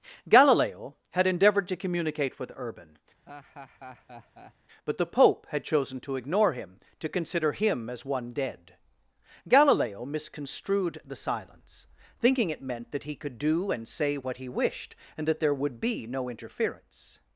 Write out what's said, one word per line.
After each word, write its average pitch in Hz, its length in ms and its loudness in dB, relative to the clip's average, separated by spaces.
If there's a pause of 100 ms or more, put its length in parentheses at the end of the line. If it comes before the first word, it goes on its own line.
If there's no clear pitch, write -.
(260)
Galileo 147 680 6 (160)
had 180 160 0
endeavored 185 400 4
to 185 80 -2
communicate 160 640 -2
with 120 160 -6
Urban, 90 420 -10 (1900)
but 151 120 -2
the 170 100 0
Pope 135 420 4
had 147 160 -4
chosen 131 360 -2
to 135 140 -6
ignore 156 380 0
him 98 260 -12 (200)
to - 100 -6
consider 160 440 -2
him 147 360 -2
as 123 160 -6
one 127 280 -4
dead. 135 420 -6 (760)
Galileo 156 560 4
misconstrued 156 1000 -2
the 135 100 -10
silence, - 720 -8 (320)
thinking 254 300 4
it 147 120 -6
meant 123 300 -6
that 143 140 -6
he 147 100 -6
could 131 240 -10
do 165 320 0
and 113 160 -4
say 147 300 0
what 131 200 -6
he 131 120 -10
wished 214 460 -4 (220)
and 156 100 -2
that 160 120 0
there 147 160 2
would 135 240 -4
be 175 280 -4
no 127 220 -4
interference. - 880 -8 (180)